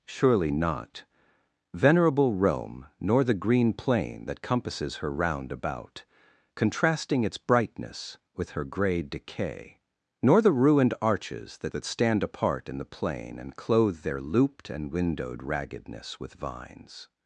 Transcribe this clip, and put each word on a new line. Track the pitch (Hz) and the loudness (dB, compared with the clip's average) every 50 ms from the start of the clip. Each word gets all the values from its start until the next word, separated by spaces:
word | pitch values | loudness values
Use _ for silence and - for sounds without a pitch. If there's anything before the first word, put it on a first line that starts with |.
| _ | _
Surely | - - - 147 131 120 101 82 76 | -16 -2 4 4 6 6 4 2 2
not | 71 76 85 82 76 60 58 - _ - - _ _ _ _ _ _ _ _ _ _ _ _ _ - | 0 0 0 0 -2 -4 -8 -12 _ -20 -20 _ _ _ _ _ _ _ _ _ _ _ _ _ -4
venerable | 85 127 139 160 175 170 160 135 139 139 127 104 | 4 4 6 6 6 4 4 4 4 2 2 4
Rome | 90 98 92 73 62 55 53 58 65 69 - _ _ | 4 2 2 2 0 -4 -8 -12 -14 -16 -18 _ _
nor | - 92 113 135 135 | 0 2 4 4 4
the | 120 113 | 2 0
green | 90 90 104 123 123 120 117 | 0 2 2 4 4 4 2
plain | 101 - - 139 123 107 73 58 58 55 55 | 2 0 -2 0 0 0 0 -4 -8 -10 -8
that | - 69 - | -10 -10 -10
compasses | - - 123 123 - 110 - - - 71 - | -4 -2 -2 -2 -2 -6 -6 -6 -6 -6 -6
her | - - 76 | -6 -6 -6
round | 71 73 85 85 78 69 67 62 | -2 0 0 0 0 -4 -6 -8
about, | 67 64 - 78 67 60 60 - _ - - _ _ _ _ _ _ _ _ _ _ | -8 -6 -6 -6 -6 -6 -12 -16 _ -20 -20 _ _ _ _ _ _ _ _ _ _
contrasting | - 113 107 - - - 160 160 147 - - 151 131 113 | 0 0 0 2 2 0 0 0 -2 -2 -2 0 0 0
its | 95 - | -2 -4
brightness | - _ - 123 120 110 - _ - 60 - - - - - - _ _ _ _ | -6 _ 4 4 4 4 0 _ -12 -12 -10 -12 -14 -14 -14 -16 _ _ _ _
with | - 87 - | -8 -8 -6
her | - 82 73 | -6 -8 -8
gray | 67 - 90 101 98 90 87 80 | -6 -4 -2 0 0 0 -2 -2
decay | 69 - 73 _ - - - 104 78 55 50 - - - _ _ _ _ _ _ _ _ _ - | -4 -10 -12 _ -12 -8 -6 -6 -6 -6 -10 -16 -20 -20 _ _ _ _ _ _ _ _ _ 4
nor | 120 160 220 | 6 6 6
the | 220 208 151 | 6 4 4
ruined | 120 127 151 151 143 131 120 - - | 6 4 6 6 6 6 4 2 0
arches | 110 113 104 - - - 64 57 55 50 - - | 0 0 0 0 -2 -8 -10 -10 -10 -14 -12 -8
that | - 78 | -8 -6
that | - 73 - | -6 -6 -8
stand | - - - 120 113 110 101 87 | -8 -2 0 0 2 2 0 0
apart | - - - 117 95 73 64 _ - | -4 -4 -2 -2 0 0 -2 _ -10
in | 65 | -10
the | 69 69 | -10 -10
plain | _ - - - 90 73 60 57 60 60 62 | _ -8 -6 -4 -4 -4 -6 -8 -10 -12 -12
and | 64 67 - | -12 -12 -14
clothe | - - - 113 113 113 104 87 80 | -12 -4 0 2 4 4 2 0 -2
their | - 80 69 69 | -6 -4 -4 -4
looped | 67 73 82 117 135 139 _ - _ - | -6 0 2 2 2 2 _ -12 _ -10
and | - 76 76 71 | -8 -6 -6 -4
windowed | 71 87 90 85 78 69 67 62 62 60 65 | -2 0 0 0 0 -2 -4 -8 -8 -10 -6
raggedness | 67 76 73 71 - 62 57 - - 55 57 - - - - | -4 -4 -4 -4 -8 -10 -14 -14 -14 -16 -14 -14 -16 -12 -12
with | 65 64 - | -14 -14 -10
vines. | _ - 69 60 62 62 - - - - - - - - _ _ _ _ | _ -10 -10 -10 -10 -16 -18 -18 -20 -20 -20 -20 -20 -20 _ _ _ _